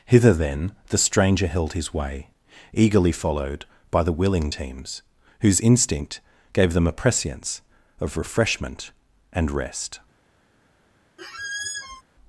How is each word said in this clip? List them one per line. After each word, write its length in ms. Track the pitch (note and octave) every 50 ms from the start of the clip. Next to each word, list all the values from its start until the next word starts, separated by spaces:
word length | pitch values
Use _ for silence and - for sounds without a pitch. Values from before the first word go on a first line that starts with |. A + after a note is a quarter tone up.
| _
Hither, 280 | - B2+ A#2+ A2+ A#2 F#2
then, 400 | D#2+ D#2+ C#2+ C#2 C#2+ E2 G2 - _ _ _
the 80 | -
stranger 500 | G2+ - - - A2 F#2+ F#2+ G2 F#2 G2
held 260 | E2 F2 F#2 D#2+ D#2 -
his 200 | F2 D#2 - -
way, 340 | D#2+ C#2+ C#2 C#2 C#2 - _ _ _ _ _ - - - _ -
eagerly 380 | A2 A2 A2 G#2 G2+ F2+ F2
followed 540 | D#2+ - - E2+ D2 D2 C#2 C#2 C#2+ D2 - _ _ _ _ _
by 120 | - E2+ E2
the 100 | F2+ E2
willing 380 | D2+ F#2 G2 F#2+ F2 D#2 D2
teams, 540 | - - D2 C2 B1+ C2 - - - - _ _ _ _ _ _ _ _
whose 200 | - G#2 F#2 -
instinct 600 | A2 A#2 B2 A#2+ - - - D2 C#2+ - - - _ _ _ _ _ _
gave 200 | - G#2 F#2+ F2
them 140 | E2 F2+ E2+
a 60 | E2+
prescience 680 | - - - B2+ - - - D2+ C2 B1+ - - - - _ _ _ _ _ _ _ -
of 160 | - - -
refreshment 760 | E2 D#2+ - - - A2 - - - - B1+ A#1 - - - _ _ _ _ _ _ _ _ -
and 180 | F#2 E2 D2
rest. 500 | C#2+ C#2 B1+ - - - - - - - _ _ _ _ _ _ _ _ _ _ _ _ _ _ _ _ _ _ _ _ _ _ _ - - A5 A5+ A5+ G#5+ G5+ G#5 G#5 G5+ - - - C6+ C6+ C6+ C6 _ _ _ _ _